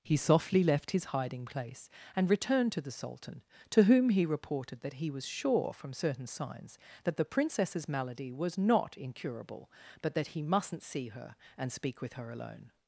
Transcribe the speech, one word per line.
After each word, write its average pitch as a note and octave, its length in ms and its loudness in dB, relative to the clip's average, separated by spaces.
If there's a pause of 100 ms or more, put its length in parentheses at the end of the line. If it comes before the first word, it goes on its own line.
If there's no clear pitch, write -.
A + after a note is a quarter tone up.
He D3+ 140 2
softly E3 460 4
left D3+ 280 2
his F#3 160 0
hiding B2+ 400 -4
place, - 440 -10 (260)
and F#3 160 2
returned A#3+ 420 4
to D#3+ 80 -4
the C3 100 -10
Sultan, - 520 -12 (280)
to A3 120 8
whom B3+ 280 8
he F#3+ 140 6
reported C#3+ 560 -4
that C3 140 -6
he D3 160 -4
was C3+ 160 -8
sure - 460 0
from C3+ 200 -12
certain C3 340 -2
signs - 520 -10 (240)
that D#3+ 140 0
the D#3 80 2
princess's G#3 640 0
malady C3 420 -4
was D#3+ 260 -4
not G#3 400 2
incurable, B2 720 -8 (320)
but D#3+ 140 -2
that D#3 140 0
he D#3 140 -6
mustn't E3+ 400 0
see B2+ 260 -6
her - 260 -14 (220)
and C3 160 -4
speak - 280 -4
with B2 120 -6
her A#2 180 -10
alone. A#2 400 -12 (160)